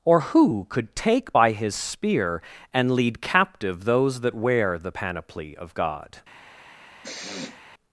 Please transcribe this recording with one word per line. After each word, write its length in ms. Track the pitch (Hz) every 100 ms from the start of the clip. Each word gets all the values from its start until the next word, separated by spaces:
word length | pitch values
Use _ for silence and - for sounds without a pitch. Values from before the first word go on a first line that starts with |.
Or 180 | - 170
who 440 | - 330 269 107 92
could 260 | 127 113
take 400 | - 226 233 -
by 200 | 127 113
his 220 | 107 110
spear 640 | - - - 208 170 90 85 - - -
and 200 | 127 123
lead 280 | 127 120 113
captive 640 | - 185 190 - 98 90
those 360 | 101 123 135 127
that 140 | 120
wear 440 | 113 120 123 101 85
the 140 | 87
panoply 680 | - 98 85 - 87 78
of 180 | 80 85
God? 460 | - 82 73 - - - - - - - - - - - - - 294 - - - - _